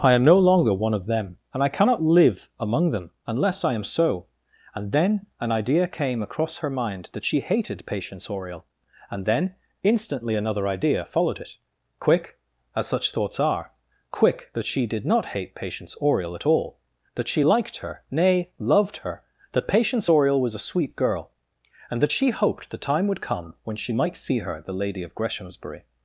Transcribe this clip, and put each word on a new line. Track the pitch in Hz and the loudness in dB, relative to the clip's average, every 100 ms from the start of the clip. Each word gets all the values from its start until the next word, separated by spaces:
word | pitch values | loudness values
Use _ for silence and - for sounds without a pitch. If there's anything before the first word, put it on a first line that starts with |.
I | 135 | 6
am | 123 | 6
no | 131 190 | 8 8
longer | 180 185 123 | 8 6 4
one | 95 110 | 2 2
of | 107 | 0
them, | 92 113 98 90 _ | 0 -2 -2 -12 _
and | 131 | -2
I | 139 | -2
cannot | - 220 247 | 4 2 4
live | 160 170 143 98 - _ | 4 6 6 2 -14 _
among | 107 123 170 | -2 2 2
them | 107 85 _ - | 0 -6 _ -6
unless | 117 165 - | -2 -2 0
I | 156 | -2
am | 151 | -2
so." | - - 165 92 - _ _ _ _ | -2 0 0 0 -6 _ _ _ _
And | - 101 | -10 -2
then | 139 190 208 - _ | 0 2 0 -4 _
an | 117 | -2
idea | 113 107 156 180 | -2 2 0 0
came | - 139 120 | -2 -4 -2
across | 104 - 160 - | -6 -4 -4 -4
her | 147 | -6
mind | 135 113 95 87 | -4 -4 -6 -10
that | 110 | -8
she | - 147 | -2 -2
hated | - 226 - 95 | 0 -2 -2 -8
Patience | - 101 - 92 - | -6 -6 -6 -12 -8
Oriel; | 98 92 85 _ _ _ _ - | -6 -6 -10 _ _ _ _ -10
and | 101 98 | -4 0
then, | 120 185 _ _ _ | 0 0 _ _ _
instantly | 196 233 - 135 117 | 0 2 0 -4 -2
another | 107 110 104 98 | -2 0 -2 -2
idea | 95 151 104 | 0 0 0
followed | 85 156 175 104 | 0 0 0 -4
it | - - _ _ _ _ | -12 -18 _ _ _ _
quick | - 175 - _ _ _ _ | 2 2 0 _ _ _ _
as | - 110 | -6 -2
such | 127 - | -2 -2
thoughts | - 104 - | -2 -2 0
are | 151 98 - _ _ _ _ | 0 -2 -8 _ _ _ _
quick | - 208 - - | 2 2 2 -8
that | - | -6
she | - 139 117 | -4 -2 -2
did | 113 | -2
not | 120 240 - 101 | 0 -2 -2 -8
hate | 92 | -8
Patience | - 98 - 90 - | -10 -10 -10 -12 -2
Oriel | 147 117 87 | 0 0 -2
at | 87 147 | -4 0
all; | 156 - _ _ _ _ | 0 -2 _ _ _ _
that | - 117 | -8 -4
she | - | 0
liked | 143 233 - - | 2 2 0 -10
her, | 120 - _ | -10 -10 _
nay, | 143 185 180 170 _ | 0 2 2 -2 _
loved | 107 175 196 - | 2 2 2 -6
her; | 90 85 _ _ _ | -8 -10 _ _ _
that | 131 - | -4 0
Patience | 214 240 240 190 | 0 0 0 4
Oriel | 156 139 139 | 4 4 2
was | 123 | 0
a | 107 - | -2 -2
sweet | 185 147 | -2 -2
girl; | - 127 90 80 _ _ _ _ _ - | -2 -2 -2 -6 _ _ _ _ _ -8
and | 120 | -2
that | - | 0
she | - 269 | 2 0
hoped | - 180 101 - | 2 0 0 -10
the | 113 | -10
time | - 151 202 | -2 0 0
would | 190 | -4
come | - 95 85 - | -4 -6 -6 -12
when | - 107 | -8 -6
she | - | -2
might | 113 170 - | 0 0 0
see | - 127 | 0 0
her | 90 80 | -2 -8
the | 82 | -6
lady | 95 101 92 | -4 -4 -4
of | 85 | -8
Greshamsbury. | - 110 - 92 - 82 76 _ _ | -4 -4 -4 -10 -12 -12 -12 _ _